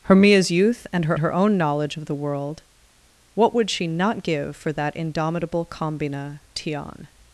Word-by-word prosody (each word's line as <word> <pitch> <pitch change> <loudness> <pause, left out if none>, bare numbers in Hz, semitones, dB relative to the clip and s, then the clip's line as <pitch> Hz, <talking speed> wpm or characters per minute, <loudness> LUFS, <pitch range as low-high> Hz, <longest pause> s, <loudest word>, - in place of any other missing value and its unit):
Hermia's 195 -2 +7
youth 205 +8 +2
and 175 -2 0
her 165 0 0
her 165 +2 0
own 200 +4 +3
knowledge 150 -3 -1
of 155 -1 -10
the 150 - -4
world 145 +1 -6 0.7
what 230 +4 +4
would 230 -4 +2
she 185 - -1
not 195 +6 -1
give 150 -4 -3
for 160 +2 -4
that 150 0 -4
indomitable 165 +1 -3
combina 145 -3 -6 0.2
tion 150 -4 -8
165 Hz, 165 wpm, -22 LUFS, 150-185 Hz, 0.7 s, Hermia's